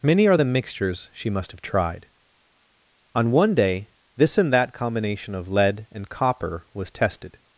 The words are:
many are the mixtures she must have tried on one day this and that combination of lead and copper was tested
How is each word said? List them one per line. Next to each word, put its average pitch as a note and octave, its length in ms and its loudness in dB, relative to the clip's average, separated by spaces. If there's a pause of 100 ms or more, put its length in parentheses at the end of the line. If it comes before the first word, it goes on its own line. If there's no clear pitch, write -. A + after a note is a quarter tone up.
many F3+ 240 4
are F#3+ 100 6
the D#3 100 4
mixtures B2 680 -2
she - 160 -6
must G2 220 -4
have - 100 -20
tried F2 460 -2 (1080)
on A#2 160 2
one F#3 240 4
day G2 340 0 (260)
this D#3 220 2
and E3+ 160 2
that B2 200 2
combination A2 640 -4
of F2+ 140 -8
lead G2+ 420 2
and G2+ 180 -12
copper E2+ 640 -4
was G2 180 -8
tested - 480 -4 (200)